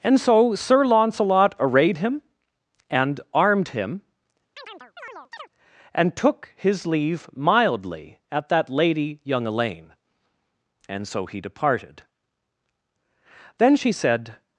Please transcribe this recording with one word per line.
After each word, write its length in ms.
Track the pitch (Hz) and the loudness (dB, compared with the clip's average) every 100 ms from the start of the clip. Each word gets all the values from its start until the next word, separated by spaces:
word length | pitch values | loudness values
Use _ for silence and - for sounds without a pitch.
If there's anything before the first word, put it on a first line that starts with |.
And 160 | 202 262 | 4 2
so 360 | - 220 240 | 6 4 4
Sir 300 | 202 - 262 | 0 2 4
Launcelot 680 | 269 220 226 - 202 190 196 - | 6 4 2 0 2 4 2 2
arrayed 380 | 135 127 165 170 | 2 4 2 0
him, 240 | 214 294 _ _ _ _ _ _ _ | -4 -4 _ _ _ _ _ _ _
and 320 | 131 135 139 - | -2 0 -4 -4
armed 360 | 147 190 202 185 | 0 2 0 -2
him, 320 | 120 98 185 _ _ _ _ _ 587 453 392 247 - 466 381 262 - 494 _ _ _ - | -4 -6 -8 _ _ _ _ _ -20 -20 -18 -18 -18 -18 -18 -20 -20 -20 _ _ _ -8
and 220 | - 170 - | -2 -2 0
took 360 | 202 202 - _ | -2 -2 -18 _
his 300 | 190 196 170 | -2 -2 -4
leave 440 | 160 151 165 - | -4 -2 -6 -10
mildly 840 | 131 151 220 214 117 95 80 76 - _ | -4 0 2 2 -2 -8 -12 -14 -20 _
at 200 | 147 147 | -8 -2
that 180 | 165 151 | -2 0
lady 520 | 135 170 156 147 147 | 0 0 0 -6 -8
young 220 | 139 127 117 | -6 -4 -2
Elaine, 480 | 110 117 82 80 _ _ _ _ _ _ _ _ _ - | -2 -2 -6 -18 _ _ _ _ _ _ _ _ _ -12
and 200 | 98 101 | -10 -6
so 180 | 107 90 | -8 -6
he 140 | 101 | -10
departed. 640 | 95 - 147 117 - 76 _ _ _ _ _ _ _ _ _ _ _ _ _ - - _ | -12 -2 -2 -2 -6 -20 _ _ _ _ _ _ _ _ _ _ _ _ _ -20 -20 _
Then 180 | 247 285 | 4 4
she 160 | 254 | 2
said 440 | 190 135 117 113 - _ | 0 0 -2 -4 -20 _